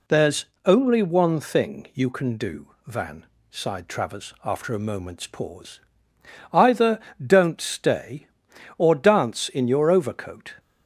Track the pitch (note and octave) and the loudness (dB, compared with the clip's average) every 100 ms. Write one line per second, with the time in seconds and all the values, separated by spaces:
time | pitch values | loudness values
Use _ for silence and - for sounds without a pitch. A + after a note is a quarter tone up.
0 | _ D3+ D3+ C#3+ - _ - G#3 C4 A#3 | _ 2 2 0 -10 _ 2 4 4 0
1 | F#3 F3+ E3+ D#3+ - D#3 G2 - - - | 2 2 2 0 -2 -2 -2 -8 -14 -6
2 | B2+ - C3 A2 G#2 D2 D2 _ - A2 | -4 -2 -4 -4 -6 -8 -16 _ -12 -10
3 | D#2+ D#2 _ _ _ - - F#2+ F2 - | -10 -14 _ _ _ -10 -8 -8 -10 -6
4 | F#2 G2+ - _ A2 F#2+ - G#2+ G#2+ G2+ | -6 -8 -18 _ -8 -8 -6 -6 -6 -8
5 | F2+ F2 - - E2 F2 - - _ _ | -10 -14 -16 -12 -12 -12 -20 -20 _ _
6 | _ _ - - - E3+ A#3+ A#3+ A3+ A3 | _ _ -20 -20 0 4 4 4 0 0
7 | - - B2+ F#3+ E3+ - - - D#3 F#2 | -8 -16 4 6 6 -2 -10 -2 0 0
8 | G#2 B2+ _ _ _ - - - E3 D#3 | -4 -16 _ _ _ -20 -20 0 2 6
9 | G3+ G#3 B2 - - C#3+ B2 C#3 D3+ F#3 | 4 4 0 -4 -8 -4 0 2 4 2
10 | B2 G2+ - F#2 - - _ _ | 0 -10 -14 -16 -20 -20 _ _